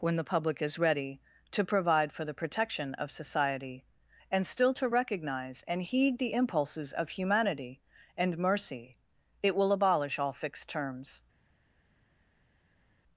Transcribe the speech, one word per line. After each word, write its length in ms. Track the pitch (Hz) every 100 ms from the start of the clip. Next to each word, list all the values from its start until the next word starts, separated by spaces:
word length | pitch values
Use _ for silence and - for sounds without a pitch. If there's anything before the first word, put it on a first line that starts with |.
When 120 | 165
the 180 | 165 151
public 300 | 175 156 143
is 160 | 151 160
ready 420 | 165 147 135 135 _ _ _
to 120 | -
provide 480 | 185 202 175 156 151
for 140 | -
the 80 | 156
protection 640 | 151 160 - 220 - 139
of 160 | 131 147
society 760 | - - 156 139 135 135 127 _ _ _ - _
and 160 | 190 190
still 260 | - 254
to 160 | 262 247
recognize 760 | 240 254 190 156 131 131 127 -
and 140 | 180
heed 360 | 175 254 269 247
the 180 | 262
impulses 580 | 220 247 160 143 160 143
of 160 | - -
humanity 760 | - 185 208 220 147 123 131 _ - - -
and 220 | 185 165
mercy, 600 | 180 202 - 131 123 _ _ _ _ _
it 140 | 196 185
will 160 | 196
abolish 480 | 196 190 170 143 -
all 120 | 143
fixed 360 | - 147 - -
terms. 540 | 160 139 127 135 - _ _ _ _ _ _ _ _ _ _ _ _ _ _ _ _ _ _ _